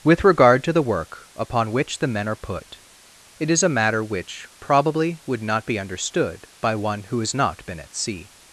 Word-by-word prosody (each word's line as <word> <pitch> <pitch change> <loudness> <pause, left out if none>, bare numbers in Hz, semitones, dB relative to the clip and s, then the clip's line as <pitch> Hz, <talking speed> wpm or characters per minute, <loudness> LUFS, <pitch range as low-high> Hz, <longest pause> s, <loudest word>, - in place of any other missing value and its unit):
With 165 +2 +5
regard 130 -10 +8
to 165 - 0
the 165 - +4
work 110 - -5
upon 115 -3 -2
which 135 +6 -2
the 160 - 0
men 105 -4 -3
are 110 - -3
put, - - -11 0.6
it 155 +1 -2
is 165 - +6
a 185 - +4
matter 110 -5 +2
which 105 -5 -8
probably 160 +3 +1
would 125 -4 -4
not 110 +1 -2
be 120 -4 -2
understood 95 -2 -4
by 110 -1 0
one 105 0 -4
who 120 +5 -4
has 110 -2 -2
not - - -1
been - - -11
at - - -16
sea. - - -5
120 Hz, 205 wpm, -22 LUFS, 110-155 Hz, 0.6 s, regard